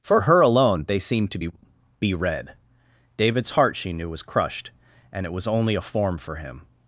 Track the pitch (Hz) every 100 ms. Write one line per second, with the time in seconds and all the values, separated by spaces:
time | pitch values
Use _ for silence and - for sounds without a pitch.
0 | - 208 101 175 139 120 131 87 76 101
1 | - 117 101 92 82 _ _ _ _ _
2 | 104 90 90 76 - - _ _ _ _
3 | _ - 110 117 113 - 131 - 92 82
4 | 82 80 - - 80 - - _ _ _
5 | _ 98 90 92 107 113 113 101 - 107
6 | 101 87 - 78 69 64 - _